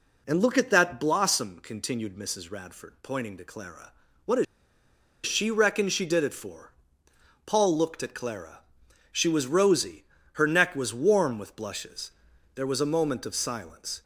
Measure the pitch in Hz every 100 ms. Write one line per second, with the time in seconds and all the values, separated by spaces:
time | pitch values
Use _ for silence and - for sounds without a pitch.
0 | _ _ - 165 247 - - 180 175 123
1 | 151 175 190 - 104 87 - 107 - 120
2 | 107 92 98 98 87 98 92 - - _
3 | - 135 113 92 90 110 90 80 - _
4 | _ _ - 247 175 _ _ _ _ _
5 | _ _ - - 214 214 208 202 196 -
6 | 170 170 143 - 98 82 - _ _ _
7 | _ _ _ _ - 214 202 156 160 -
8 | 127 - 120 104 80 76 _ _ _ _
9 | _ - 170 156 127 170 202 156 101 78
10 | _ _ _ - 151 170 175 139 120 117
11 | 170 208 151 110 98 - 104 - - -
12 | - _ _ _ _ - 135 131 147 160
13 | 151 123 110 - - 117 82 - - -